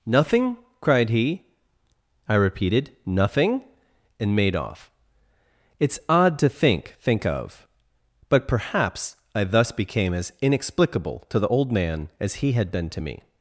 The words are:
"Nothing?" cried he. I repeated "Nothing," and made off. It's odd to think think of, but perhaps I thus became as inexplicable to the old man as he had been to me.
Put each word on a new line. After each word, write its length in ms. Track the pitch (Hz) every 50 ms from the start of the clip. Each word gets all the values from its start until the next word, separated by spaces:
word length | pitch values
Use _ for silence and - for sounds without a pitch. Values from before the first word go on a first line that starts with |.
| _
"Nothing?" 520 | 113 117 135 156 - - 240 254 254 240 - _ _ _ _
cried 300 | - 165 139 123 120 110
he. 340 | 117 113 117 143 170 190 _ _ _ _ _ _ _ _ _ _ _ _ _ _ _ _ _
I 60 | - 107
repeated 640 | 104 101 95 - - 101 90 104 127 143 - - _ _
"Nothing," 580 | 92 92 95 95 - - 143 156 208 247 269 - - _ _ _ _ _ _ _ _ _ _
and 160 | 110 101 104
made 200 | 104 101 98 90
off. 340 | 82 65 55 - - - _ _ _ _ _ _ _ _ _ _ _ _ _ _ _ _ _ _ _
It's 200 | 151 143 - - _ -
odd 300 | 160 170 180 185 160 139
to 100 | 151 135
think 460 | - - - 143 98 73 - - - _
think 240 | _ 131 117 101 -
of, 440 | 92 71 65 58 - - - _ _ _ _ _ _ _ _ _ _ _ _ _
but 200 | _ 143 131 -
perhaps 680 | - 131 110 - - - 196 131 95 - - - - - _ _ _ _
I 80 | 110 101
thus 280 | 92 101 113 117 -
became 440 | - - 101 - - 113 98 90 87
as 180 | 90 87 - _ _
inexplicable 840 | - 139 143 131 - - - - 175 - - - 78 - 57 - - _
to 100 | - 113
the 100 | 101
old 260 | - 120 131 143 127
man 380 | 117 101 90 82 80 78 76 76 _ _
as 140 | - 98 -
he 180 | - 143 139
had 180 | 123 120 104 87
been 180 | 92 90 85 80
to 100 | - -
me. 240 | 78 73 55 - _ _ _ _